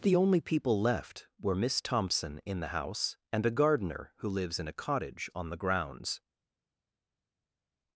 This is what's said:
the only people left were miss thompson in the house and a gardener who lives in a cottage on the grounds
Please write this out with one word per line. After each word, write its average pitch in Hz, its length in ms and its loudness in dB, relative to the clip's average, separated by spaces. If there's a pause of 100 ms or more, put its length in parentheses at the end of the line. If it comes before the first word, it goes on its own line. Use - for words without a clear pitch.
the 180 140 4
only 185 260 6
people 127 400 2
left 107 480 -2 (100)
were 98 160 2
miss 107 280 0
thompson 87 640 -2
in 95 160 -4
the 78 80 -4
house 85 480 -6 (160)
and 110 120 0
a 117 60 4
gardener 117 680 0
who 107 100 -4
lives 95 280 -2
in 78 120 -4
a - 100 -10
cottage 117 560 -4
on 87 140 -6
the 85 80 -6
grounds 85 640 -2 (1700)